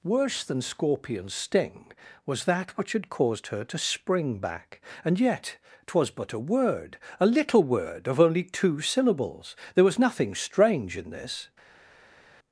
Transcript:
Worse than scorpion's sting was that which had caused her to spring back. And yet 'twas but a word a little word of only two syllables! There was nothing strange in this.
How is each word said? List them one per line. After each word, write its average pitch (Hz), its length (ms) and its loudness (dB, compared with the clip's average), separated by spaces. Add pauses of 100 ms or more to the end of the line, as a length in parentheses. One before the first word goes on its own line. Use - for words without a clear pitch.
Worse 247 400 -2
than 127 200 -4
scorpion's 127 720 -4
sting - 580 -2 (320)
was 135 200 -4
that 180 300 -2
which - 180 -6
had 214 160 -4
caused 117 380 0
her 104 180 -6
to - 120 -10
spring 156 600 -2
back. 87 420 -10 (240)
And 180 140 2
yet 240 400 -2 (260)
'twas 156 240 0
but - 240 -10
a 110 60 -6
word 170 580 -2 (220)
a 185 80 6
little 240 340 4
word 95 460 -2
of 131 120 0
only 165 240 6
two 160 380 0
syllables! 156 760 0 (200)
There 185 80 8
was 190 160 4
nothing 156 340 2
strange 147 640 2
in - 140 -10
this. - 400 -12 (1000)